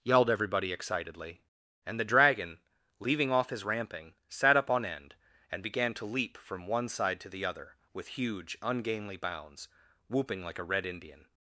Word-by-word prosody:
yelled 125 -1 +6
everybody 100 -4 +1
excitedly; 85 -1 -6 0.4
and 115 +2 -6
the 115 - +1
dragon, 120 - +6 0.4
leaving 145 -3 +2
off 130 0 +3
his 105 - -6
ramping, 105 -6 -4
sat 135 +1 +6
up 140 -1 +3
on 125 -1 +3
end, 70 -8 -8 0.4
and - - -6
began 115 +2 0
to - - -9
leap 120 +2 -2
from 90 -2 -11
one 120 +3 -1
side - - -1
to - - -14
the - - -8
other - - -6 0.2
with - - -10
huge 105 -10 -5
ungainly 110 -5 -3
bounds, 80 -5 -8 0.4
whooping 130 -7 -2
like 85 - -9
a 90 - -6
Red 95 +2 0
Indian. 90 -1 -11
110 Hz, 175 wpm, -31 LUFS, 90-125 Hz, 0.4 s, yelled